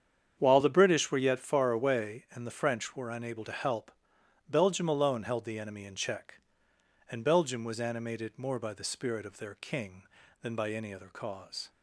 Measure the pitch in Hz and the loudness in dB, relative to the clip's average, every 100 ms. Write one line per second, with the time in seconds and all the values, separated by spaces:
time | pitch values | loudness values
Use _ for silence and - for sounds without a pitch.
0 | _ _ _ _ 139 135 139 175 196 156 | _ _ _ _ 8 8 8 8 8 6
1 | - 139 131 127 - 143 127 113 139 127 | 2 2 2 0 0 2 2 2 2 0
2 | 107 117 _ 127 120 - 151 117 - - | -2 -10 _ -10 -10 -2 -2 0 -6 -8
3 | 120 117 117 110 104 - 143 110 - _ | -8 -8 -8 -8 -8 -4 -2 -2 -6 _
4 | _ _ _ _ - 147 190 175 170 143 | _ _ _ _ -2 2 4 2 -2 2
5 | 143 123 101 120 110 107 107 104 101 95 | 2 0 -2 -4 -4 -8 -8 -10 -12 -6
6 | - 104 - - _ _ _ _ _ _ | -6 -6 -10 -20 _ _ _ _ _ _
7 | - 120 127 175 147 123 113 110 120 117 | -12 -2 4 4 2 -4 -4 -4 -4 -4
8 | 117 113 113 - 131 127 107 101 101 - | -6 -6 -8 -6 -6 -4 -4 -6 -8 -4
9 | 127 110 101 - 107 101 - 147 98 92 | -4 -4 -8 -12 -14 -12 -8 -6 -6 -14
10 | - - - _ 123 113 107 110 107 95 | -20 -20 -20 _ -6 -2 -2 -4 -6 -10
11 | 95 - 113 95 90 - - _ | -14 -10 -10 -10 -12 -14 -14 _